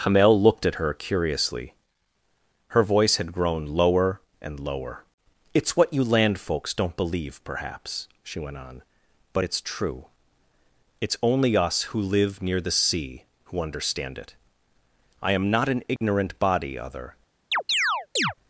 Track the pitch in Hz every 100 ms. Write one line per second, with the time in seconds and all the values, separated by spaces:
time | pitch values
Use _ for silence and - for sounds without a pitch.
0 | - 98 104 107 107 - 90 - 78 -
1 | - 95 82 71 - 62 65 _ _ _
2 | _ _ _ _ _ _ _ 117 101 104
3 | 107 - 82 90 87 82 73 78 87 90
4 | 92 95 _ _ - - 143 139 127 117
5 | _ _ _ _ _ 151 - - 170 143
6 | 120 113 110 95 - 78 - - 92 -
7 | 90 87 71 - - 69 73 - - -
8 | - _ - 90 73 69 65 64 _ _
9 | _ _ _ 95 92 - - - 90 64
10 | - _ _ _ _ _ _ _ _ _
11 | 104 - 117 131 131 101 85 - - 113
12 | 95 101 101 98 92 92 87 - - 87
13 | 69 64 _ _ _ 90 80 71 - -
14 | 67 64 - _ _ _ _ _ _ _
15 | _ _ 95 98 98 113 135 123 - 123
16 | 110 101 95 - 95 90 78 64 64 65
17 | 62 - _ _ _ - - - 988 679
18 | - - 1077 -